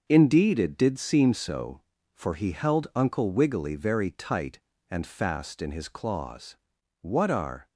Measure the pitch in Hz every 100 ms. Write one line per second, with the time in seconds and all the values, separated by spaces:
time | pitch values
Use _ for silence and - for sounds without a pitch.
0 | _ 156 143 156 214 139 85 73 131 131
1 | - 151 131 110 - 69 60 69 _ _
2 | _ _ - 82 98 82 151 156 151 -
3 | 131 - 104 92 151 110 73 73 107 110
4 | 95 - - 104 69 - _ _ _ 90
5 | 78 - 98 76 73 - 78 80 76 -
6 | 113 92 65 58 - - _ _ _ _
7 | 85 127 202 120 71 64 _